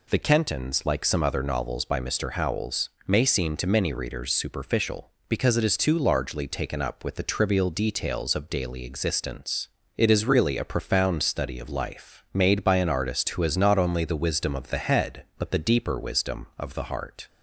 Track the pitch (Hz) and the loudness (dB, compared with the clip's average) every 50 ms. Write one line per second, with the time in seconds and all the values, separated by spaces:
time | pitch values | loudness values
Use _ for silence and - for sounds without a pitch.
0 | _ _ - 90 - - 147 160 156 - - 65 64 65 65 - - 73 73 73 | _ _ 0 0 4 4 4 4 4 0 -2 -4 -4 -4 -4 -2 0 0 0 0
1 | - - - 87 76 71 67 69 67 69 65 60 60 60 60 60 - _ 69 65 | 0 0 2 2 2 2 0 0 -2 0 -2 -2 -2 -2 -4 -4 -2 _ -2 -2
2 | 64 64 - - - 67 - 87 80 69 57 50 52 62 - - - - _ _ | -2 -4 -4 -4 -4 -4 -2 -2 -2 -2 -2 -4 -6 -6 -4 -6 -6 -6 _ _
3 | _ - 95 95 82 - - - 87 78 76 - - 90 104 110 95 80 64 62 | _ 2 2 4 4 2 2 0 0 0 -2 -2 0 2 2 2 2 0 -2 -4
4 | 62 60 62 60 64 67 - - - 71 - 69 67 - - 107 - - - 50 | -6 -6 -6 -8 -6 -4 -4 -4 -4 -6 -6 -8 -4 -2 -2 -2 -2 -4 -6 -10
5 | - _ _ _ _ _ 113 - - 127 110 117 110 107 - - - 147 160 170 | -12 _ _ _ _ _ -4 2 2 2 4 4 2 2 0 2 2 2 2 2
6 | 143 95 73 67 65 - - 76 71 67 - - 80 - - 73 69 60 - _ | 2 2 2 2 0 -2 -4 -6 -6 -6 -4 -6 -4 -4 -2 -4 -4 -4 -4 _
7 | - 71 - - - - - - 110 95 104 95 92 92 80 98 107 110 - - | -6 -6 -4 -4 -6 -4 0 0 2 4 4 2 2 2 0 0 -2 -2 -2 -2
8 | - 73 60 57 58 64 - 78 76 - - 71 64 62 64 64 62 60 62 - | -4 -2 -4 -4 -2 -2 -4 -4 -4 -4 -4 -4 -4 -4 -6 -8 -8 -10 -8 -4
9 | - 85 - - - 64 58 - - - - - - _ _ _ _ _ _ - | -4 -2 -2 -2 -4 -6 -8 -8 -8 -6 -6 -6 -6 _ _ _ _ _ _ 2
10 | 117 107 110 101 107 123 139 127 95 76 67 55 - - - 87 - - 95 95 | 4 4 6 4 4 4 4 4 4 4 0 -2 -4 -2 -4 -4 0 2 2 2
11 | 95 95 87 78 - - - - 71 65 64 62 58 - 71 67 62 52 - - | 4 2 2 0 -2 -2 -2 -2 -4 -4 -4 -8 -8 -6 -4 -4 -4 -4 -8 -14
12 | - - - - _ _ - 98 92 92 101 98 - 101 95 92 90 85 71 67 | -20 -20 -20 -20 _ _ 0 4 4 4 4 4 4 4 4 4 4 2 2 0
13 | 65 64 62 - - - - - 85 80 76 92 98 101 104 98 90 87 87 85 | 0 -2 -2 -2 -4 -4 0 0 0 0 2 4 4 4 4 4 4 2 2 0
14 | 82 - 82 73 78 82 78 - - 76 69 67 - - - 71 - - 139 117 | 0 0 0 0 0 0 0 0 -2 -2 -2 -4 -4 -4 -6 -4 0 2 2 2
15 | - - - - - _ _ _ - - - 85 78 110 117 117 - - 67 58 | 0 -2 -8 -14 -20 _ _ _ -4 -2 -2 0 2 2 2 2 2 -2 -4 -4
16 | 60 58 57 - - - 60 57 57 - _ - 71 69 - - - - 69 55 | -4 -4 -4 -4 -4 -4 -6 -6 -8 -12 _ -10 -10 -8 -6 -8 -6 -4 -6 -6
17 | - - _ - - _ _ _ | -6 -10 _ -18 -20 _ _ _